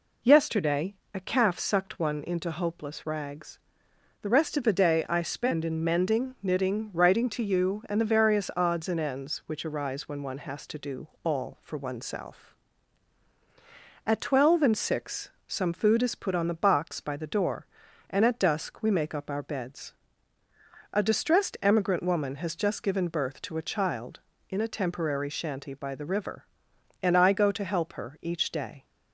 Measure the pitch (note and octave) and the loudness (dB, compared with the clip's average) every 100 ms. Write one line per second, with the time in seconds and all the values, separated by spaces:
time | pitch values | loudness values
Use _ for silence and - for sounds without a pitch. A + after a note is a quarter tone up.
0 | _ _ A#3 D4 - G3+ D3 C#3+ F#3 - | _ _ 8 8 6 0 0 0 -2 -8
1 | _ F#3+ - C4 A3 - - G3 F#3 - | _ -12 -2 2 2 2 0 -2 -2 -4
2 | D#3 D3+ - F3 E3+ D#3 F3 E3+ D3 - | -2 -2 -4 -4 -4 -2 -4 -4 -10 -8
3 | D#3+ D#3 C#3+ D3 - - _ _ _ _ | -6 -4 -6 -10 -16 -20 _ _ _ _
4 | _ _ - B3 D#4+ D4 A#3 F#3 F3+ E3 | _ _ 2 2 2 0 2 4 4 4
5 | - F3 E3 - B3 D#3+ E3 D#3+ E3 E3+ | 2 -2 -2 -4 -2 0 -2 -2 0 2
6 | F#3 A3 C4 C4 F#3+ F#3 F#3+ G#3 G#3+ F3 | 2 0 0 -6 -2 0 2 -2 -4 4
7 | F3 F#3+ A#3+ - G#3 F#3 F#3 G#3 - G#3 | 4 4 0 -2 0 2 0 -2 -2 -2
8 | A3 A3 A3 G#3 - - F3 E3+ E3 E3+ | 2 4 4 2 0 0 0 0 -2 -2
9 | D3+ C3 C#3 - - D#3 D#3+ D3 C#3 C#3 | 0 -4 -6 -10 -8 -6 -4 -4 -4 -4
10 | - C#3+ C#3 C3 C#3+ C#3+ - D3+ D3 C3 | -6 -6 -6 -6 -8 -10 -10 -10 -6 -8
11 | D3+ _ E3+ C#3 B2 - - D3 C3+ A#2+ | -10 _ -2 -2 -4 -10 -10 -8 -6 -6
12 | - - - - - _ _ _ _ _ | -8 -10 -10 -16 -20 _ _ _ _ _
13 | _ _ _ _ _ _ - - - - | _ _ _ _ _ _ -20 -20 -20 -8
14 | - A3 - C4+ D4 E4+ C#4 A3 - A#2+ | -2 -2 2 4 6 6 4 2 0 -2
15 | - - - _ _ - F3+ E3+ G#3+ A3+ | -2 -12 -12 _ _ -2 -2 2 2 4
16 | B3 - G3+ F3 E3+ E3 G3+ D3+ D#3+ - | 0 -2 -2 -2 -2 2 4 4 0 -8
17 | - C#3+ D#3 G#3+ E3 B2 - _ - - | -6 -6 -2 0 0 -2 -10 _ -20 -20
18 | _ G3 A3+ A#3 F3 D#3 - - A3 F#3 | _ 2 2 4 2 2 -4 -4 0 0
19 | D3+ D3 - C#3+ C#3+ C#3+ B2 - - _ | 0 -4 -4 -6 -4 -6 -6 -10 -18 _
20 | _ _ _ _ _ _ - - - G#3 | _ _ _ _ _ _ -20 -20 -4 0
21 | G3+ A3 - F4 G4 - G3+ G#3+ G3+ F3+ | 0 0 4 2 2 -2 2 2 2 -2
22 | F3+ E3+ C#3 C3+ E3 - G#3 G#3+ G#3 F#3+ | 0 0 -2 -4 -6 0 -2 0 -2 0
23 | F3 D#3+ C3+ - - D#3+ - - F#3+ A#2+ | -2 -2 -4 -6 -8 -6 -6 -2 -2 -2
24 | A#2+ - _ _ _ F#3+ A3 - F3+ F3+ | -8 -16 _ _ _ -4 -4 -2 -4 -2
25 | D#3+ C#3 C#3+ - D#3+ C#3 C#3 C3+ C#3 C#3 | -2 -2 -4 -4 -6 -6 -8 -8 -8 -6
26 | D3 G3 - - _ _ _ _ _ _ | -4 -4 -4 -10 _ _ _ _ _ _
27 | F3+ F3+ F#3 G3+ G3+ G3+ F3+ F#3 E3 - | 2 4 4 4 2 0 -2 -2 -2 -6
28 | A2+ D3 E3+ E3+ - D#3 A2+ C3 _ _ | -8 -8 -6 -4 -4 -4 -6 -10 _ _
29 | _ | _